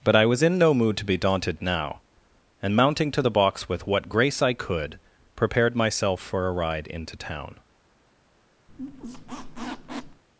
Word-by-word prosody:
But 110 Hz, -, +4 dB
I 110 Hz, 0 st, +8 dB
was 125 Hz, +5 st, +2 dB
in 165 Hz, +3 st, +4 dB
no 165 Hz, -3 st, +6 dB
mood 115 Hz, -5 st, +1 dB
to 110 Hz, -, -4 dB
be 95 Hz, -2 st, +1 dB
daunted 90 Hz, -3 st, -1 dB
now, 85 Hz, -6 st, -3 dB, 0.6 s
and 100 Hz, +1 st, -2 dB
mounting 145 Hz, +5 st, +3 dB
to 145 Hz, -, 0 dB
the 125 Hz, -4 st, +2 dB
box 100 Hz, -2 st, +2 dB
with 90 Hz, -2 st, -6 dB
what 100 Hz, -2 st, -1 dB
grace 120 Hz, +8 st, +1 dB
I 125 Hz, -, +3 dB
could, -, -, -6 dB, 0.4 s
prepared 120 Hz, 0 st, +1 dB
myself 110 Hz, -5 st, 0 dB
for 95 Hz, -1 st, -4 dB
a -, -, -2 dB
ride 80 Hz, -3 st, -4 dB
into 80 Hz, -2 st, -11 dB
town. -, -, -11 dB
105 Hz, 155 wpm, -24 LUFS, 90-125 Hz, 0.6 s, I